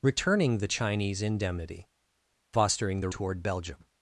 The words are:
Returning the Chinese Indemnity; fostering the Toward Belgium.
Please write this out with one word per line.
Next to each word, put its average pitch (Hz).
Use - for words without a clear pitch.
Returning 139
the 98
Chinese 101
Indemnity; 90
fostering 101
the 92
Toward 92
Belgium. 87